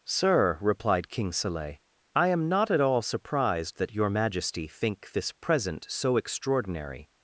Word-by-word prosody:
"Sir," 190 -1 +3
replied 105 -3 +1
King 105 -7 -3
Saleh, 80 -5 -3 0.4
"I 175 - +5
am 170 -3 +1
not 200 +4 +3
at 155 - +4
all 130 -3 +4
surprised 110 - -2
that 120 - -3
your 105 -1 +1
majesty 95 -6 -1
think 105 +4 -5
this - - -2
present - - -1
so 125 -2 +1
extraordinary. 90 - -3
105 Hz, 150 wpm, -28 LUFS, 90-135 Hz, 0.4 s, I